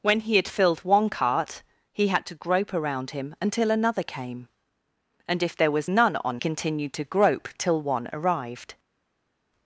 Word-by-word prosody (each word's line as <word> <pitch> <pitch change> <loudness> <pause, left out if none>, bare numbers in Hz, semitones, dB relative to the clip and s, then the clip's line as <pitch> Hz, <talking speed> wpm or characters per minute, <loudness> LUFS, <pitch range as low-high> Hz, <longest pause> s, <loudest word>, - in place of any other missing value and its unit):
When 210 +1 +4
he 220 -1 +3
had 185 - +3
filled 180 -5 +2
one 200 +3 +4
cart - - -1 0.3
he 205 0 +1
had 185 -3 0
to 175 - -10
grope 185 +5 -1
around 140 -6 -3
him 140 +1 -8
until 220 +2 0
another 220 -3 +1
came, 125 -4 -10 0.8
and 175 0 0
if 170 - -2
there 160 -2 +3
was 150 +4 -2
none 230 +3 +4
on 125 -1 -4
continued 155 0 -3
to 150 - -4
grope 195 +7 +2
till 170 -4 +1
one 130 -5 -3
arrived. 150 -7 -3
170 Hz, 170 wpm, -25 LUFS, 145-200 Hz, 0.8 s, When